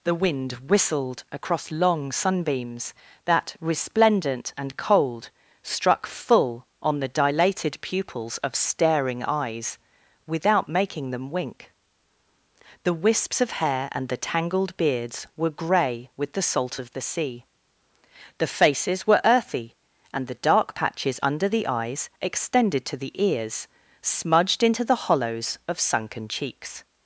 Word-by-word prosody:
The 170 0 +1
wind 140 -8 -1
whistled 145 -8 +2
across 165 +4 -3
long 160 -4 +1
sunbeams 135 - -2 0.3
that, 170 -1 +2
resplendent 165 - +2
and 135 -1 -7
cold, 130 - +2 0.3
struck - - +1
full 120 0 +2 0.2
on 150 -2 0
the 135 - -1
dilated 150 +4 +1
pupils 125 -12 -5
of 140 -4 -4
staring 140 -7 +2
eyes 120 -7 -3 0.5
without 185 +6 +2
making 160 -6 -2
them 130 +2 -6
wink. 180 +4 -6 1.1
The 175 -1 +1
wisps 220 +8 +2
of 245 - +2
hair 135 -3 -1
and 130 -1 -5
the 125 - -2
tangled 185 +5 -1
beards 125 -9 -1
were 165 0 -2
grey 135 -9 +1
with 145 0 -4
the 195 - -2
salt 125 -3 0
of 125 -2 -10
the 130 - -7
sea. 130 -8 -4 0.9
The - - +1
faces 180 +6 +3
were 215 -1 +6
earthy, 225 - +3 0.4
and 130 -1 -4
the 125 - -7
dark - - +3
patches 135 -2 -2
under 150 +8 +1
the 225 0 0
eyes 120 +4 -3
extended 185 - +1
to 145 - -5
the 135 - -8
ears, 115 - -1 0.4
smudged 170 +8 +3
into 230 +1 +4
the 255 0 +1
hollows 115 -4 0
of 170 0 -4
sunken 110 0 -1
cheeks. - - -7
150 Hz, 135 wpm, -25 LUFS, 130-180 Hz, 1.1 s, were